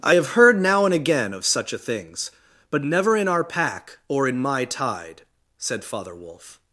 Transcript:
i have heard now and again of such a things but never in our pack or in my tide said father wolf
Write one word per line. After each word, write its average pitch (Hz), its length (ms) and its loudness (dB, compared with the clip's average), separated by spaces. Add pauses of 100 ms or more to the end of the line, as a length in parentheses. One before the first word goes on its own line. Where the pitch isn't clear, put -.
i 202 120 6
have 170 180 4
heard 240 300 6
now 196 240 4
and 185 100 2
again 135 380 0
of 92 120 -10
such - 280 -2
a 107 60 -8
things 90 520 -8 (400)
but 147 120 -2
never 190 340 0
in 202 100 0
our 175 160 0
pack 151 640 -6
or 139 200 0
in 127 120 -2
my 131 260 0
tide 95 580 -8 (340)
said 110 260 -8
father 92 320 -10
wolf 85 460 -20 (120)